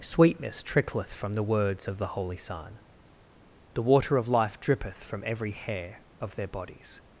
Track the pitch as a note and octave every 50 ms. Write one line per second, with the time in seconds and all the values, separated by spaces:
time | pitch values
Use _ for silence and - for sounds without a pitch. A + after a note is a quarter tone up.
0 | - - - E3 E3 E3+ E3 - C3+ A2 - - - - - D3 C3 - - A2+
1 | - - - - - G2+ G#2 G#2+ G#2 G#2 A2 G#2+ G#2 G2 G2 F#2 - - G2 G2
2 | G2+ - - G2+ F#2+ F2+ F2+ - - - F#2 E2 D2+ - G2 - - - - -
3 | - - - - - - - - - - - - - - - - A2+ A#2+ C3+ C#3
4 | C3 - C#3+ C3 A2 A#2 B2 A#2 A2 G2+ - - - - C3+ - - G2+ - -
5 | - - - G2+ A2 A2+ A2+ A2+ A2+ G#2+ G#2 - - - G#2+ F#2 F2 F2+ A2 -
6 | - - - - - G2+ - - G2+ F2+ - G2 F2+ - D#2 - - - - -
7 | - - - -